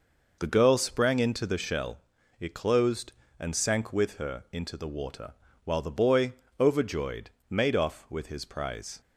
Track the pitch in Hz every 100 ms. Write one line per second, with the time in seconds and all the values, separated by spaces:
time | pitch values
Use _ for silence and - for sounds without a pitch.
0 | _ _ _ _ 85 110 123 131 - -
1 | 120 131 120 117 104 92 - 80 64 58
2 | _ _ _ _ 85 - 101 120 120 117
3 | - _ _ _ 85 82 - 110 110 101
4 | 104 - 73 64 - 85 85 - 80 71
5 | 67 - 57 - _ _ - 82 76 71
6 | 120 131 127 - _ - 135 143 117 80
7 | 67 58 57 _ _ 95 135 110 78 -
8 | - 78 - 73 - - 69 58 - -
9 | _